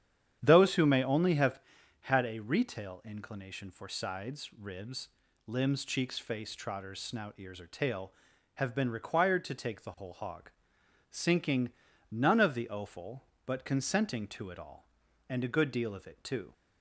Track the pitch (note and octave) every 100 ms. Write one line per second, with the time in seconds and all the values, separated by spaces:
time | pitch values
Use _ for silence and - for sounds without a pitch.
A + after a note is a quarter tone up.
0 | _ _ _ _ A#2+ E3 F#3+ - D#3 C3+
1 | C3 D3 F3+ D3+ C3+ - _ - _ _
2 | - C3 A#2+ A2 G#2+ F3 B3 - G2+ F2+
3 | A2 G#2 - G#2 F#2+ - G2 - G2 -
4 | G2+ F#2 G#2+ D3 - - G2+ F#2 A2+ B2+
5 | - _ _ _ - B2 C3+ C#3 - -
6 | B2+ - - A2 G#2+ - - G2 F#2+ F#2+
7 | - A2+ G#2 - F#2+ F2+ E2+ - C#3+ G2+
8 | F#2+ _ _ _ _ - C3+ A#2 B2+ A2+
9 | - E3 F#3+ F#3 - C#3 B2 G2+ - -
10 | F#2+ - G2+ E2+ - _ _ _ _ _
11 | _ - - F3 - C3 A#2+ _ _ _
12 | _ A2 C#3+ A3+ G3 A#2+ A#2 G#2 G2+ -
13 | F2+ C3 _ _ - B2+ - C3+ - G3
14 | A3 A#2 G2+ - G2 E2+ D2+ C2+ _ _
15 | _ _ _ B2+ B2 D3+ D3 B2 A2+ G2
16 | - D#2 - B2 D2 - _ _